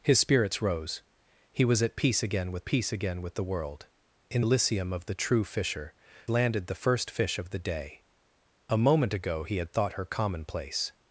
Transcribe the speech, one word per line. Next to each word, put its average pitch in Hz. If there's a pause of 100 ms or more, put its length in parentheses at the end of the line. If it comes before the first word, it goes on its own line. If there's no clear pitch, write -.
His 135
spirits 117
rose. 85 (480)
He 131
was 117
at 113
peace -
again 92
with 90
peace -
again 95
with 87
the 101
world, 82 (440)
in 120
elysium 113
of 90
the 95
true 117
fisher 82 (360)
landed 113
the -
first -
fish -
of 90
the 98
day. 78 (680)
A 113
moment 127
ago 85
he 98
had 87
thought 101
her 92
commonplace. 85 (180)